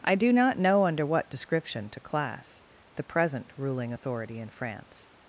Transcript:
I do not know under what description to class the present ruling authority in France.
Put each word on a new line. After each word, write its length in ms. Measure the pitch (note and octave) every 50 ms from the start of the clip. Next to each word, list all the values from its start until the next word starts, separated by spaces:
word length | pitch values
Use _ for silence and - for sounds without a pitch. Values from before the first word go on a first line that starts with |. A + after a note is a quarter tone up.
| -
I 120 | - G3
do 180 | G3 A3 A#3+ A#3+
not 240 | B3 B3 C4 -
know 280 | - F#3 F#3 G3 G3+ G3
under 200 | F3 D#3+ D3+ D3+
what 240 | C#3+ E3 D#3 - -
description 600 | - C3 - - E3 D#3+ - - - A#2 G#2 G#2
to 80 | - A#2+
class 640 | - - - D3+ D3 B2 A2 C3 - - - - - _ - - - _ _
the 80 | - D3
present 480 | - - E3+ E3+ E3+ C#3 A#2+ - - -
ruling 380 | - C#3 C#3 C3 B2+ A#2+ A#2
authority 480 | A#2+ A#2 - C3+ B2 A2+ A2 G#2+ A2+ A2+
in 80 | A2+ G#2+
France. 640 | - - B2+ A#2 G2+ - - - - - - - - _ -